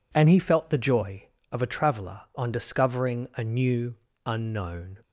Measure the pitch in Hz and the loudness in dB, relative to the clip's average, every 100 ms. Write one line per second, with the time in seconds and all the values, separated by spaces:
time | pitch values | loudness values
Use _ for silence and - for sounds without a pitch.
0 | _ 151 156 185 - 160 - 143 123 120 | _ 4 6 6 4 0 2 -2 2 2
1 | 98 95 _ _ _ 120 123 - 151 113 | 0 -10 _ _ _ -6 -6 0 0 0
2 | 92 98 - - 120 113 - - 131 123 | -10 -14 -14 -6 -4 -4 -4 0 0 0
3 | 127 120 127 - 113 120 127 120 120 117 | -2 -4 -8 -6 -4 0 0 0 -2 -10
4 | _ _ - 113 113 110 87 87 92 98 | _ _ -6 -4 -4 -4 -6 -8 -12 -18
5 | _ | _